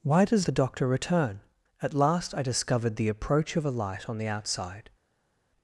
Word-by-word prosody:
Why 165 +6 +6
does 210 -5 +2
the 155 - +1
doctor 135 0 +1
return? 130 - +1 0.4
At - - -3
last 150 +5 +2
I - - -1
discovered 120 -3 0
the 115 - 0
approach 145 +9 0
of 170 -3 0
a 145 - 0
light 100 -3 -5
on 115 - -5
the 110 0 -4
outside. 105 -1 -5
130 Hz, 180 wpm, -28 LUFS, 110-150 Hz, 0.4 s, Why